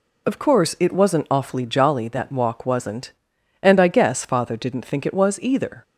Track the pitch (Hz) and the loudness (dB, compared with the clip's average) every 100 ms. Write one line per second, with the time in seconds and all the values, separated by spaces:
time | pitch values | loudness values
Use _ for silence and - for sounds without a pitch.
0 | _ _ - - - 240 160 - 180 175 | _ _ -8 -2 2 2 2 0 -2 2
1 | 196 160 - 139 127 131 120 135 139 135 | 2 0 0 -2 -2 -8 -4 2 2 2
2 | 113 127 - 135 117 117 127 123 110 110 | -4 -6 -6 -2 -2 -2 -4 -4 -4 -10
3 | - _ _ _ _ _ 196 190 180 247 | -12 _ _ _ _ _ 4 6 6 4
4 | 143 - - 127 120 113 131 123 - 143 | 2 -2 -2 -2 -2 -6 -6 -8 -6 -6
5 | 156 190 196 202 254 262 131 - _ | -4 0 0 0 -4 -2 -4 -10 _